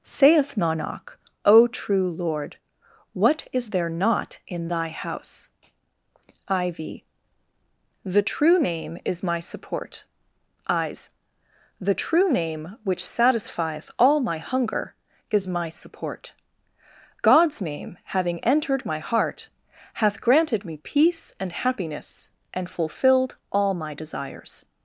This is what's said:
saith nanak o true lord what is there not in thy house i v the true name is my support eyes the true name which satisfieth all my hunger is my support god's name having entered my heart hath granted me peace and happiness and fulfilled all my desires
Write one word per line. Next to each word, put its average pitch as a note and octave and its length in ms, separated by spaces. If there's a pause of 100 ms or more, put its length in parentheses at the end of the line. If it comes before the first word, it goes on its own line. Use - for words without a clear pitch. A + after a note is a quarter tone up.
saith - 520
nanak D#3+ 600 (280)
o A3+ 220
true G3 420
lord D#3+ 480 (560)
what A#3+ 400
is A#3+ 160
there F3 180
not E3+ 600
in E3+ 220
thy E3 200
house - 640 (960)
i F3+ 240
v - 320 (1000)
the G3 160
true D#4+ 360
name E3+ 460
is - 180
my E3+ 180
support - 680 (640)
eyes E3 400 (720)
the F#3+ 160
true F4+ 340
name E3 540
which F3+ 200
satisfieth G3+ 920
all C#4+ 220
my F3 180
hunger - 560 (380)
is G3+ 160
my E3+ 200
support - 680 (920)
god's D4 360
name D3 440
having F3 400
entered C4+ 420
my D#3 140
heart E3 500 (440)
hath - 280
granted C#4 420
me D#3+ 140
peace - 640
and F#3 140
happiness - 760 (200)
and F#3 160
fulfilled C4 720 (120)
all G3+ 240
my D#3 200
desires D3+ 720 (200)